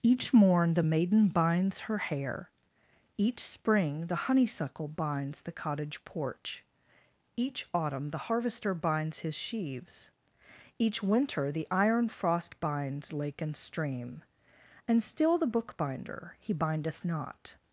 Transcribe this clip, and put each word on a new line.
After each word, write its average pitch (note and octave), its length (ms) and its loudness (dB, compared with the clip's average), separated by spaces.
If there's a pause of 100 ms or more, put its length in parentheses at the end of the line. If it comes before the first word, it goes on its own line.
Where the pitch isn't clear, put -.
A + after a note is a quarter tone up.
Each B3 300 4
morn F3+ 400 8
the E3 100 4
maiden F3+ 460 4
binds E3+ 540 2
her G#3+ 160 -6
hair, C#3 520 -4 (680)
each G#3+ 240 0
spring E3+ 680 0
the E3+ 80 -2
honeysuckle G#3 720 0
binds D3 540 -4
the - 100 -10
cottage D3+ 540 -8
porch, - 580 -8 (720)
each B3+ 380 -4
autumn D3 380 -2
the D#3 60 -6
harvester A#3 560 -2
binds D#3 460 -2
his D#3 160 -4
sheaves, E3 760 -8 (680)
each A3 260 0
winter G3 480 2
the D#3 180 -4
iron A3 380 2
frost E3+ 540 -2
binds C#3+ 500 -4
lake D3 300 -4
and D#3 160 -4
stream, C3+ 640 -6 (640)
and A3+ 160 4
still E4 340 2
the D#4+ 100 0
bookbinder - 920 -6
he - 140 -4
bindeth D#3 500 -2
not. - 540 -6 (160)